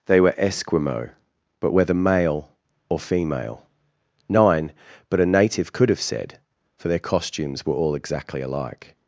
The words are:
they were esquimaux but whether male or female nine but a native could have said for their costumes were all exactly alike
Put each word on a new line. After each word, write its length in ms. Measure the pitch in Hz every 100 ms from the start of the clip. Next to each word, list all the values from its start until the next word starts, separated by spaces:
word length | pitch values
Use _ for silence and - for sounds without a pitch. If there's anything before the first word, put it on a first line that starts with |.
| -
they 120 | 92
were 160 | 90 -
esquimaux 720 | 98 92 - 82 73 58 60 _ _ _ _ _
but 120 | 85
whether 220 | 90 90
male 560 | 90 92 92 85 76 73 _ _ _ _
or 100 | 82
female 680 | - 90 82 67 57 60 _ _ _ _ _ _ -
nine 440 | 107 104 80 78 _ - - _
but 120 | 92
a 40 |
native 480 | 90 95 107 - 85
could 160 | - 123
have 120 | 92
said 380 | - 57 50 - _ _ _ _
for 120 | 85
their 100 | 85
costumes 680 | - 90 - - 73 67
were 100 | -
all 200 | 71 80
exactly 460 | 73 - 73 - 69
alike 540 | 65 69 65 - - _